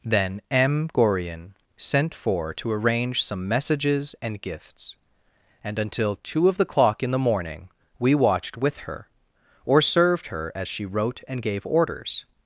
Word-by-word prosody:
Then 100 -3 0
M. 140 +4 +2
Gorion 90 -6 0 0.3
sent 150 +3 +1
for 80 -4 -3
to 115 - -5
arrange 120 +3 +1
some 95 -2 -3
messages 145 +4 +1
and 110 -3 -7
gifts; - - -11 0.7
and 105 0 -7
until 105 -1 -1
two 160 - +1
of 190 0 +2
the 195 - +3
clock 105 -6 +2
in 130 - -1
the 130 0 0
morning 95 - -2 0.3
we 130 +3 +4
watched 100 -7 +1
with 140 +4 -1
her - - -11 0.5
or 135 +4 +5
served 175 +2 +4
her 80 +1 -7
as 95 -1 -6
she 105 - -5
wrote 105 +5 -3
and 130 -1 -6
gave 105 -4 -4
orders. 165 +1 -1
115 Hz, 160 wpm, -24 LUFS, 100-140 Hz, 0.7 s, or